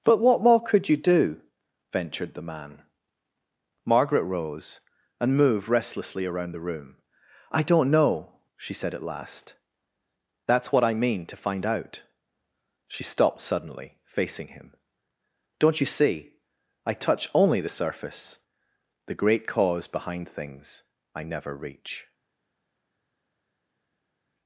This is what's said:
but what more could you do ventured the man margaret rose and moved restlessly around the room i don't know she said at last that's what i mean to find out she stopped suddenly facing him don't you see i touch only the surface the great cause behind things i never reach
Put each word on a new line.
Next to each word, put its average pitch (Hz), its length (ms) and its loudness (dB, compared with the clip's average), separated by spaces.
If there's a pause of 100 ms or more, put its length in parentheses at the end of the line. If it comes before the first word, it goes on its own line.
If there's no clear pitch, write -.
but 233 140 6
what 226 240 4
more 233 200 6
could - 280 2
you 151 80 6
do 143 440 2 (500)
ventured 87 420 -4
the 80 80 -10
man 76 420 -12 (1000)
margaret 127 380 2
rose 80 560 -6 (400)
and 131 180 2
moved 110 320 2
restlessly 110 560 -2
around 87 280 -4
the 85 80 -10
room 78 380 -8 (540)
i 156 120 -2
don't 165 280 2
know 120 480 2 (160)
she - 180 -10
said 87 200 -4
at 69 100 -8
last 73 520 -12 (880)
that's 123 260 2
what 127 120 4
i 113 100 2
mean 110 320 -2
to - 100 -14
find 98 300 -6
out 107 380 -6 (840)
she - 160 -12
stopped - 380 2
suddenly 78 640 -6
facing - 440 -4
him - 260 -20 (840)
don't 156 200 4
you 135 60 2
see 101 520 0 (480)
i 110 80 -2
touch - 400 -2
only 156 260 4
the 80 100 -4
surface - 720 -6 (680)
the 92 80 -8
great 110 340 2
cause 87 400 0
behind 87 400 -8
things 71 560 -12 (300)
i 78 100 -10
never 76 320 -8
reach - 520 -12 (2500)